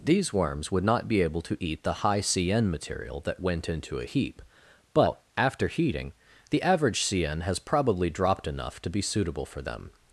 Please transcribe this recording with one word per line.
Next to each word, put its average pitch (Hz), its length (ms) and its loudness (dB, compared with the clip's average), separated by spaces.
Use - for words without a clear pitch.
These 175 300 2
worms 73 380 0
would 92 120 2
not 110 240 2
be 110 140 4
able 82 220 0
to - 160 -4
eat 78 240 -6
the 87 180 -2
high 104 200 2
C 92 300 0
N 107 200 2
material - 500 -6
that - 180 -6
went 87 300 -2
into 76 300 -4
a 60 60 -6
heap, - 380 -4
but 120 280 4
after 113 300 0
heating, 76 460 -2
the 147 120 2
average 151 400 4
C 90 220 2
N 76 160 -2
has 90 180 -2
probably 107 500 2
dropped 92 380 0
enough 67 360 -6
to 87 80 -4
be 98 100 0
suitable 80 440 -2
for - 160 -10
them. 57 300 -10